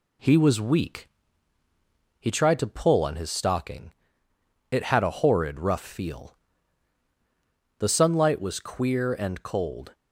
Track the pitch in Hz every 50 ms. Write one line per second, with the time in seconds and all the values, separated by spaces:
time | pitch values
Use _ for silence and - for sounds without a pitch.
0 | _ _ _ _ - 135 143 160 156 151 123 107 107 113 151 165 95 - _ -
1 | - _ _ _ _ _ _ _ _ _ _ _ _ _ _ _ _ _ _ _
2 | _ _ _ _ _ 117 107 - 156 156 165 139 131 107 _ - - 175 147 98
3 | 78 71 80 78 82 78 - - - 98 92 85 - - 71 65 65 82 _ _
4 | _ _ _ _ _ _ _ _ _ _ _ _ _ _ - 131 - - 135 120
5 | 98 87 - - - 147 117 87 80 73 73 76 82 95 92 - - - - -
6 | 95 82 73 - - - _ _ _ _ _ _ _ _ _ _ _ _ _ _
7 | _ _ _ _ _ _ _ _ _ _ _ _ _ _ _ _ 107 104 - -
8 | 160 165 165 160 156 156 151 - 98 95 - - - - - - 127 127 127 123
9 | 127 127 123 - 101 95 92 90 _ - - 101 90 76 64 62 65 - - _
10 | _ _